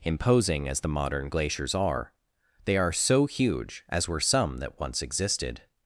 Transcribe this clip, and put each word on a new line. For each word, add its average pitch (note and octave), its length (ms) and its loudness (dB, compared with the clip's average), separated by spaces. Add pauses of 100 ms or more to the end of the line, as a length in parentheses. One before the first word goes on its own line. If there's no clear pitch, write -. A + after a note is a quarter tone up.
Imposing E2+ 640 2
as C2+ 120 -2
the - 80 -2
modern C#2+ 420 -2
glaciers D2 460 -2
are, E2 380 -2 (520)
they G2 120 2
are F2+ 140 2
so C3+ 340 4
huge D#2+ 640 -2
as - 180 0
were E2 120 -2
some E2 380 2
that C2+ 220 -8
once C2+ 220 -4
existed. C#2 600 -4 (240)